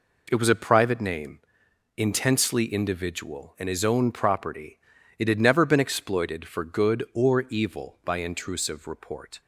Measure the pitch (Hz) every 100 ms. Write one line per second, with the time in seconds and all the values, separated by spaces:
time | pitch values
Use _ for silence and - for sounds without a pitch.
0 | _ _ - 120 117 113 - 113 120 113
1 | 98 82 71 76 _ _ _ _ _ -
2 | 110 - 131 131 - 123 113 101 101 87
3 | 90 82 80 71 - _ 95 90 107 120
4 | 123 - 107 95 82 76 76 _ _ _
5 | _ _ 113 107 117 143 147 147 131 -
6 | - 92 85 80 80 - 82 107 104 113
7 | - 117 131 127 127 110 107 - 65 _
8 | - 87 87 87 - 87 - 78 - 80
9 | - 71 - -